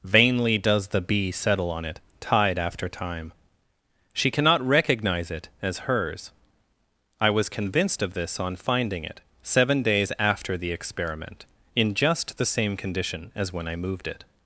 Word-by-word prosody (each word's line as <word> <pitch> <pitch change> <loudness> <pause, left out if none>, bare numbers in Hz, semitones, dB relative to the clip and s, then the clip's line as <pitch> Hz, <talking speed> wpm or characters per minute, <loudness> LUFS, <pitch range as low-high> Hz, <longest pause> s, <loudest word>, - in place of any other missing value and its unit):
Vainly 115 +3 +6
does 105 -2 +2
the 100 -1 0
Bee 95 +1 0
settle 95 -1 0
on 80 -1 -5
it 80 - -8 0.2
tide 100 -4 +3
after 90 +1 -4
time: 85 -2 -8 0.8
she 135 - +2
cannot 155 0 +4
recognize 115 - +2
it 80 -2 -9
as - - -3
hers. - - -3 0.9
I 110 - +5
was 105 0 +1
convinced 115 - 0
of 95 -3 -2
this 85 -3 -4
on 90 -1 -3
finding 105 -3 -1
it, - - -10 0.2
seven 130 +1 +3
days 100 -3 +3
after 105 -3 0
the 85 0 -5
experiment, 80 -2 -7 0.3
in 110 -3 +3
just 150 +10 +1
the 125 - 0
same 105 -4 0
condition 90 -3 -5
as 100 -3 -4
when 85 -2 -6
I 80 - -4
moved 90 +2 -6
it. - - -9
100 Hz, 160 wpm, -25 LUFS, 90-115 Hz, 0.9 s, Vainly